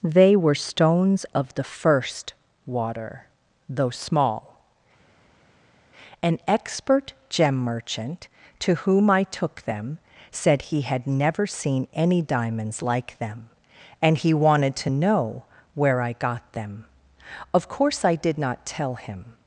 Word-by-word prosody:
"They 185 +3 +8
were 160 -7 +4
stones 175 +5 +2
of 130 -2 -2
the 135 - -4
first 140 -1 0 0.3
water, 115 -2 -6 0.4
though 135 -2 -1
small. 135 -3 -2 1.6
An 170 -1 +1
expert 270 +6 0 0.2
gem 155 -5 +3
merchant, 120 +4 -5 0.3
to 180 - +3
whom 195 +3 +4
I 190 0 +5
took 185 -3 -6
them, 115 +8 -7 0.3
said 150 -5 +2
he 155 -3 -2
had 130 -1 -3
never 150 +8 +1
seen 135 -8 -3
any 170 +2 +2
diamonds 115 -5 -3
like 120 0 -3
them, 115 0 -9 0.5
and 160 -1 +5
he 165 +1 +2
wanted 150 -3 +4
to 145 - -3
know 140 - 0 0.3
where 140 -3 +2
I 120 -1 -2
got 120 0 -5
them. 110 -1 -10 0.7
Of 180 - +3
course 280 -5 0
I 175 -3 +5
did 165 -1 -2
not 130 -5 -4
tell 135 -5 -4
him. 110 +1 -14
145 Hz, 135 wpm, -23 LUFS, 120-170 Hz, 1.6 s, They